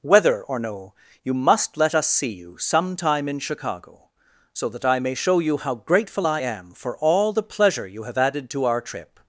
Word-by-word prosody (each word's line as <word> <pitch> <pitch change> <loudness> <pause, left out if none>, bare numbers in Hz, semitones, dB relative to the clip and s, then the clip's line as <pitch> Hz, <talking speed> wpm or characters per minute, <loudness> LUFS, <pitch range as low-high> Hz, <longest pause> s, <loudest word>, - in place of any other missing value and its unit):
"Whether 210 +1 +6
or 130 - -5
no, 105 -5 -8 0.3
you 130 - -2
must 130 +9 +3
let 155 0 +3
us 155 -1 +3
see 130 -5 +3
you 90 -3 -15
some 180 +3 +1
time 150 -5 0
in 140 0 -5
Chicago, 140 - -7 0.5
so - - -3
that 120 +2 -12
I 130 0 +4
may 130 0 -2
show 180 +8 +2
you 155 -3 0
how 135 -3 -4
grateful 185 - +1
I 155 -1 +1
am 105 -11 -6
for 125 +5 -8
all 190 +8 +3
the 220 0 0
pleasure 205 - +1
you 105 +4 -12
have 110 - -11
added 135 0 0
to 135 -1 -2
our 120 0 +1
trip." - - -12
140 Hz, 215 wpm, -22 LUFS, 120-165 Hz, 0.5 s, Whether